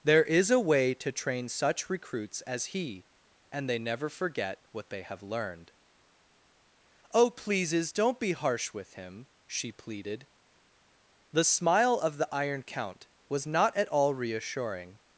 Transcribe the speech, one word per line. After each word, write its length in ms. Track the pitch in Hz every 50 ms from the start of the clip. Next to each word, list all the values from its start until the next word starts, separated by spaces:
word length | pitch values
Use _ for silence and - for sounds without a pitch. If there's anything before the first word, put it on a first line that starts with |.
| -
There 200 | 147 151 160 156
is 260 | - 160 175 190 190
a 100 | 254 254
way 340 | 220 160 151 139 131 127 131
to 160 | - - 143
train 360 | 131 - - 143 127 123 123 117
such 400 | - - 147 143 160 - - -
recruits 520 | 190 180 - - - 117 107 101 - -
as 260 | - 127 127 123 -
he, 380 | - - 190 180 135 98 90 - _ _ _ _ _ _ _ _ _
and 180 | - 143 139 127
they 80 | 120
never 320 | 117 113 117 117 120 147 151
forget 560 | - - 185 175 143 123 101 95 95 _ _ _
what 180 | - 110 104 _
they 140 | 104 98 90
have 180 | - 98 92
learned." 520 | 101 98 107 117 110 95 87 85 85 - _ _ _ _ _ _ _ _ _ _ _ _ _ _ _ _ _ _ _ _ _ _ _ _ _ _ _ _ -
"Oh, 160 | 226 240 247
pleases 640 | - - - 208 202 190 180 156 165 170 165 -
don't 280 | - 208 214 247 254 -
be 120 | 240 196
harsh 420 | 165 - 151 139 123 113 - - -
with 220 | 104 95 - -
him," 340 | - 92 90 92 104 131 _ _ _ _
she 240 | _ - - - 120 107
pleaded. 540 | - - 117 110 101 92 101 104 120 135 _ _ _ _ _ _ _ _ _ _ _ _ _ _ _ _ _ _ _ _ _ -
The 120 | 156 165
smile 540 | - - - 175 165 175 208 240 254 240 214
of 180 | 151 160 147
the 120 | 143 151 - 139
Iron 300 | 139 143 143 139 139 127
Count 440 | - - 139 113 98 90 - - _ _ _ _
was 180 | _ 139 143 139
not 300 | 151 151 160 196 226 -
at 140 | 202 208 -
all 260 | 147 147 139 143 139
reassuring. 840 | 131 123 117 110 110 - - - 139 123 110 98 90 90 90 98 - _ _ _